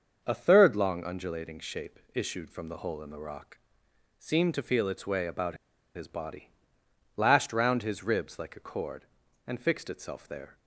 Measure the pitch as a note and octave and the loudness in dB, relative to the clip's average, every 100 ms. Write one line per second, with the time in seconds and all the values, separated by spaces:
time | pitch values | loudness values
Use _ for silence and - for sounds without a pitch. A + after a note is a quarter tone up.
0 | _ _ - A2+ - G3 F#3 G#2 G2 F2 | _ _ -6 0 8 10 10 6 0 0
1 | F2 F2+ F2+ E2 D#2+ D#2+ - E2+ C#2+ - | -4 -6 -6 -6 -8 -10 -8 -8 -8 -14
2 | _ B2+ G#2 F#2 D#2 - E2 D#2+ F2+ D#2 | _ -6 -4 -6 -8 -10 -8 -6 -6 -6
3 | D2+ D2+ D2+ D2 - - _ _ _ _ | -10 -10 -10 -10 -14 -20 _ _ _ _
4 | _ _ - D#3+ F3 C#3+ - B2 G2 F#2 | _ _ -2 2 2 0 0 0 2 -4
5 | - F#2+ F2 E2 F2+ E2+ _ _ _ F2+ | -2 0 0 -2 -6 -6 _ _ _ -14
6 | D#2 E2+ D#2 D#2 - _ _ _ _ _ | -10 -8 -8 -10 -18 _ _ _ _ _
7 | _ - A2 C3+ - A2+ A#2+ B2 A2+ G2 | _ 0 4 4 4 0 2 2 -2 -4
8 | G2 G#2 D2+ - E2 - - G#2+ D#2 C#2 | 0 -2 -2 -10 -12 -12 -8 -6 -6 -8
9 | - _ _ _ - A#2+ - D#3+ - - | -16 _ _ _ -10 -2 -2 -2 -6 -10
10 | - C#2+ - C#2+ C#2 - | -10 -12 -10 -12 -12 -18